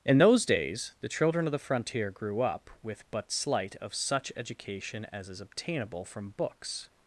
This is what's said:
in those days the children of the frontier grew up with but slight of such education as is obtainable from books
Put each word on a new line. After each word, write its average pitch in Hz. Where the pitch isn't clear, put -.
in 135
those 214
days 85
the 113
children 165
of 156
the 143
frontier 113
grew 104
up 107
with 110
but -
slight 101
of 104
such -
education 110
as 98
is 95
obtainable 101
from 101
books -